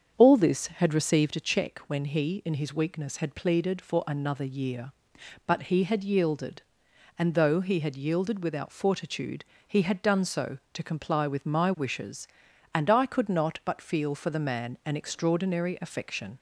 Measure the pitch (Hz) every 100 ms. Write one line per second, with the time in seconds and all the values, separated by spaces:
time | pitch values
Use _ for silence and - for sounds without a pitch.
0 | _ - 254 269 160 139 - - 170 156
1 | - 156 151 156 - - - - - 143
2 | 143 156 147 202 170 139 143 147 160 -
3 | 139 - 151 - 185 170 175 185 - 170
4 | - 143 143 139 135 135 131 123 127 _
5 | _ - - - - 175 - 185 185 220
6 | 196 196 165 147 - - _ _ _ _
7 | - - 170 160 151 165 185 180 151 135
8 | 143 170 190 202 170 147 135 - 196 185
9 | 156 - 127 - - _ _ 208 175 196
10 | 214 196 185 - 131 131 _ - - 156
11 | - 156 147 139 151 151 180 175 131 -
12 | 101 - - _ _ _ _ - 151 226
13 | 269 - 208 175 156 - - - - 160
14 | 147 143 175 156 143 120 120 127 - 147
15 | - - 165 170 190 170 175 180 - -
16 | - - 98 131